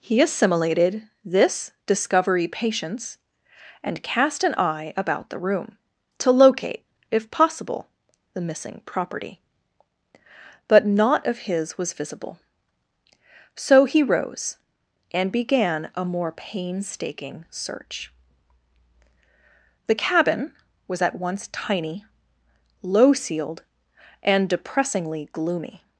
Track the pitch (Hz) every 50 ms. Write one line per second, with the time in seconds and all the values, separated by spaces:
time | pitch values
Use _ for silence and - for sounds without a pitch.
0 | _ - 226 226 320 311 - - 233 190 175 165 165 165 160 170 175 185 202 220
1 | 220 _ _ _ _ 175 175 190 240 381 - - - - _ _ _ - 196 196
2 | - - - 185 185 190 185 180 170 165 - - 233 226 214 - - 160 190 -
3 | - - - _ _ _ _ _ _ _ _ - - - - _ - - 170 -
4 | - - - 233 262 302 302 - 370 339 220 - 185 160 156 156 156 156 - 196
5 | 190 175 147 - - _ - - 175 190 202 175 - - - _ _ _ _ _
6 | _ _ _ _ - 254 254 254 269 269 262 - - - - - _ _ _ _
7 | _ _ - 220 220 _ - - 320 320 - - - - - - - _ _ _
8 | _ _ _ _ _ _ _ 190 175 165 160 - - - - - _ - - 185
9 | 180 - - - - - 190 _ _ _ _ _ _ _ _ _ _ _ _ _
10 | _ _ _ _ _ _ - - - - - _ _ - 214 208 - 208 202 202
11 | 214 240 294 - - - 240 - - 208 180 165 160 160 - - 180 170 - -
12 | 147 - - - - - - _ _ _ _ _ _ _ _ _ _ _ _ _
13 | _ _ _ _ _ _ - - - _ _ - - - 277 269 277 277 - 311
14 | 294 240 180 - - - - - - - - _ _ _ _ _ _ _ _ _
15 | _ _ - 180 185 190 185 233 240 233 277 262 214 175 160 156 160 - _ -
16 | 185 180 175 175 175 165 - - - - - 202 180 180 180 190 196 - - -
17 | 170 156 151 - - 135 - 160 165 _ - - - - - - - _ - -
18 | - - _ _ _ _ _ _ _ _ _ _ _ _ _ _ _ _ _ _
19 | _ _ _ _ _ _ _ _ _ _ _ _ _ _ _ _ _ - 220 226
20 | - - 349 349 - 175 - - 262 339 _ _ _ _ _ _ _ - 185 175
21 | 185 - - 175 180 175 190 196 - - - - - - 208 180 160 156 160 202
22 | 202 _ _ _ _ _ _ _ _ _ _ _ _ _ _ _ - 180 190 208
23 | 247 285 277 - - - 165 156 151 - 165 - _ _ _ _ _ _ _ _
24 | - - - _ - 202 196 196 190 175 180 170 _ - - 269 269 269 - 190
25 | 165 156 160 156 147 - - 165 160 208 214 175 151 - - - _ _ _